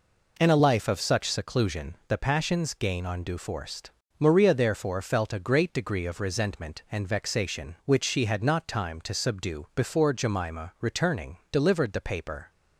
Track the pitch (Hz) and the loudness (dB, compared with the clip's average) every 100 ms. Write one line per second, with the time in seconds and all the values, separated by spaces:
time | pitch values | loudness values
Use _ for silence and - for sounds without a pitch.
0 | _ _ _ _ 170 151 143 113 - 98 | _ _ _ _ 6 8 6 4 0 -2
1 | - 120 - - - 131 104 82 71 - | 2 2 2 -4 -2 0 0 -2 -8 -12
2 | _ 107 127 151 - 175 160 - 101 90 | _ -2 2 0 0 -2 -2 -2 -2 -2
3 | 90 90 87 87 - 82 - - - _ | -4 -6 -4 -6 -6 -8 -8 -14 -16 _
4 | _ _ 151 175 202 131 117 101 101 92 | _ _ 4 6 6 6 2 2 -4 -4
5 | - 120 110 104 90 139 180 - 104 98 | -2 -2 0 -4 2 2 2 -4 -2 -4
6 | 87 85 98 90 101 - 80 - _ 107 | -4 -4 -4 -2 -2 -4 -12 -12 _ -6
7 | 95 104 - 117 92 - 73 82 - 135 | -2 -4 -2 -4 -4 -6 -10 -10 2 2
8 | - 151 110 107 120 160 - 113 87 80 | 2 0 0 0 0 -2 -2 -4 -4 -8
9 | - 104 131 98 92 76 80 - 117 160 | -6 -4 -2 -2 -6 -6 -6 -4 0 2
10 | 151 127 120 101 85 80 82 _ 117 - | 2 2 -2 -2 -4 -8 -12 _ -4 0
11 | 175 127 67 87 _ 147 156 175 117 92 | 0 0 -8 -16 _ 2 2 2 0 -2
12 | - 90 - 73 - _ _ | -4 -6 -6 -10 -12 _ _